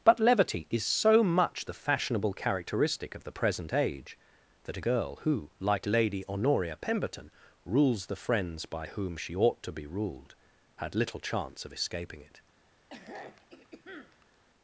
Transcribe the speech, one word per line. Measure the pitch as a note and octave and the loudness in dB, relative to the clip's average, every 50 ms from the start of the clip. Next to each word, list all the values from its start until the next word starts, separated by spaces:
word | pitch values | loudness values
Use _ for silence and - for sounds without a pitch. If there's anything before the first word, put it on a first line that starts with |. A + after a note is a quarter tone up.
| _ | _
But | A3+ A#3+ A#3+ | 8 8 8
levity | A3 A#3 B3 G#3 F#3 - - F2+ D#2+ _ | 6 6 6 6 4 2 0 -6 -4 _
is | - A2+ - | -4 -2 -2
so | - - - - A3 A3 A3+ A3+ | -2 -2 2 4 6 6 6 6
much | F3+ E3 F3+ E3+ - - - - | 4 4 2 2 0 -2 -8 -8
the | - - | -8 -10
fashionable | - - - C#3+ - - - B2 G#2+ G2+ G#2 F#2+ | -6 -2 -2 0 0 0 -2 0 0 0 0 -2
characteristic | - - A#2+ G2+ F#2 F2 - - G#2+ C#3+ D#3+ - - - - - | -2 -2 0 0 0 -2 -2 0 0 2 0 0 -6 -8 -10 -12
of | - - | -12 -12
the | - | -12
present | - - - G#2 F#2+ - E2+ D#2 A#2+ | -4 0 0 0 0 0 -4 -2 0
age, | C#3+ C#3+ G2+ C2+ C#2 C#2 - - _ _ _ _ _ _ _ _ _ _ | 0 0 0 -2 -6 -12 -16 -20 _ _ _ _ _ _ _ _ _ _
that | - - | -8 -8
a | F#2+ | -4
girl | - A#2 B2+ A#2 E2+ C#2+ C#2 - - | 0 0 2 2 0 -2 -6 -4 -2
who, | D#3 D3 G#2 D2+ D2 _ _ | 0 0 0 -2 -8 _ _
like | F#2 G2+ G2+ F#2+ - | 2 2 2 2 2
Lady | G#2 G#2+ A#2 A#2 G#2+ F#2+ F#2+ F#2+ - | 2 4 4 4 2 0 -4 -4 -4
Honoria | G2+ G2+ G#2+ C#3 C#3+ G#2 F2+ E2 D#2 | -2 0 2 2 4 2 2 -2 -4
Pemberton, | - - - A#3 G#3 C3+ F#2 - - C#2+ D2+ _ - - - _ _ _ | -6 -4 -2 -2 -2 -2 -4 -6 -10 -16 -16 _ -20 -20 -20 _ _ _
rules | E2+ G2 C#3 D3 C3+ A#2+ G2+ - | 0 4 4 4 4 2 0 -4
the | - G2+ | -6 -8
friends | - - - A#2+ G#2+ F#2 F2 E2 D#2+ - | -6 0 0 0 2 0 -2 -6 -8 -8
by | _ - D#2+ D#2 | _ -6 -8 -8
whom | - - G#2+ G2 F2+ E2+ | -6 -6 -4 -4 -4 -4
she | D#2+ - - F2 | -6 -8 -6 0
ought | F#2 G#2+ A#2+ - _ - | 4 4 4 4 _ -10
to | - | -10
be | D#2+ D#2+ D2 | -8 -8 -10
ruled, | D2 E2 G2+ A2 F#2 C#2 B1+ B1+ - - _ _ _ _ _ _ _ _ | -8 -6 -4 -4 -4 -6 -10 -16 -20 -20 _ _ _ _ _ _ _ _
had | - E2 E2+ - | -8 -8 -2 0
little | A2 A#2 - - - | -2 -2 -2 -4 -10
chance | - - - G#2 D#2+ C2+ C#2 - - | -6 -4 -4 -4 -4 -6 -10 -14 -14
of | - C#2 | -12 -8
escaping | - - - - F2 E2+ - - D2+ | -8 -6 -6 -6 -8 -8 -8 -12 -16
it." | C#2+ - - - _ _ _ _ _ _ _ _ _ _ C#4 G#3 F#3+ - F#4+ G#4+ - - - - _ _ - - - _ - - _ F#4 F#4+ D4+ A3+ _ _ _ _ _ _ _ _ _ _ _ | -16 -20 -20 -20 _ _ _ _ _ _ _ _ _ _ -20 -18 -16 -16 -14 -14 -14 -16 -18 -20 _ _ -20 -20 -20 _ -20 -20 _ -18 -18 -18 -18 _ _ _ _ _ _ _ _ _ _ _